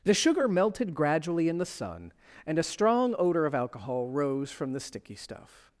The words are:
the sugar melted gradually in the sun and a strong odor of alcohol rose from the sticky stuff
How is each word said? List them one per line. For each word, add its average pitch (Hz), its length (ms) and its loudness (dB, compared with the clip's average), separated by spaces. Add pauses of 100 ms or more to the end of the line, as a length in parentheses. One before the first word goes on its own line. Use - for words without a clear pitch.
the 202 120 4
sugar 311 320 4
melted 196 480 0
gradually 160 520 2
in 170 120 0
the 180 60 0
sun 85 460 -10 (340)
and 156 120 0
a 165 60 2
strong 233 560 2
odor 170 260 4
of 143 80 0
alcohol 123 540 -4
rose 139 420 -2
from 135 240 -6
the 135 60 -4
sticky - 360 -12
stuff - 540 -18 (100)